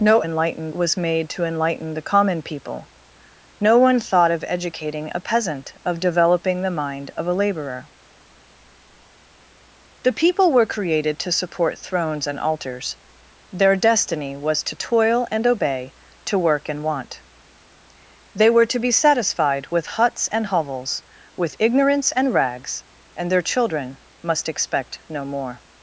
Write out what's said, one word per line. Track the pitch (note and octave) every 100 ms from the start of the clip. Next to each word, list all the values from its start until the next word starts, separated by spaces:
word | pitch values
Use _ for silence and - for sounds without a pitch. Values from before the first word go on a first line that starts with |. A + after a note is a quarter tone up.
No | G#3+ A3
enlighten | E3 D#3+ D#3+ - D#3+
was | E3 E3+ -
made | E3 E3 D#3+
to | -
enlighten | E3 D#3+ D#3+ D#3+ D#3+ D#3
the |
common | - G3+ G3+ E3+
people; | - C#3+ - B2 - _ _ _ - - _ _
no | G#3 A#3
one | B3+ B3+
thought | - F3+ E3+
of | E3
educating | - F3+ F3 - D3+ D3+ D#3
a | F#3
peasant | - A#3 G#3 C#3 - -
of | F3 E3+
developing | F3+ E3 E3+ F3 F#3+ F3+
the | F#3+ E3+
mind | C#3+ C#3 C#3 -
of | E3+
a |
laborer. | F3+ G3+ E3+ C#3+ B2+ C#3 _ _ _ _ _ _ _ - _ _ _ _ _ _ _ - _ _ _ _ _
The | B3+
people | - E4+ F4+ F#4
were | B3+ A3
created | - F#3 D#3 D3+ D3+
to | F#3
support | D#3+ F3+ - E3+ -
thrones | - F#3 D#3+ D3+ C#3+
and | C#3+
altars. | D#3 D#3 C3+ B2+ - - _ - - _ -
Their | F3+ G3 F#3+
destiny | A3 A3+ - D3+ C#3 C#3
was | D3 D3+
to | - D3+
toil | - A#3 A3 A#3+ A#3+
and | A3 A#3
obey | A#3 D3+ C3 C3 _ - - -
to | G3
work | E3+ D3 -
and | D3
want. | D#3 C#3+ A#2+ - - _ _ _ _ _ _ _ - - _ F#3
They | A3
were | A#3 A#3
to | B3
be | B3
satisfied | - D4 C4+ G#3 - D3 C#3 -
with | E3+ - -
huts | A#3+ - -
and | A3+ G#3
hovels, | F#3 C#3+ C3 C3 - _ - -
with | - E3+ -
ignorance | A#3 B3+ C#4 C#4+ -
and | B3+ C4+
rags, | F#3 C3 B2 C3+ - - - _ -
and | F3
their | F3+ -
children | B3+ A#3 D#3 B2+ C3+ _ _
must | E3+ D#3+ -
expect | - - D3 B2+ - -
no | D#3
more. | C#3 C#3 C3 B2+ _ _